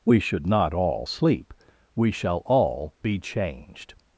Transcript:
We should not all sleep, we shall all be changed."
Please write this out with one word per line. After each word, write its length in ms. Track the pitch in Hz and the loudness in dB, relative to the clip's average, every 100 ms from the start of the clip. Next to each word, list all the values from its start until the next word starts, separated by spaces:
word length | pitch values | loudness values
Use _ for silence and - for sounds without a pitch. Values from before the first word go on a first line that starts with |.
We 140 | - 117 | 6 4
should 280 | - 85 78 | 4 -4 0
not 260 | 107 82 | 2 2
all 340 | 85 90 57 | 0 0 -2
sleep, 520 | - - 160 123 - - _ _ _ | -8 -2 0 0 -4 -20 _ _ _
we 160 | - 113 | 0 0
shall 340 | - 92 87 | 0 -2 -4
all 500 | - 131 78 62 76 _ | 2 2 2 -2 -10 _
be 180 | 110 101 | -4 -4
changed." 720 | - 117 90 65 - - - - _ | -4 -4 -4 -6 -16 -20 -20 -20 _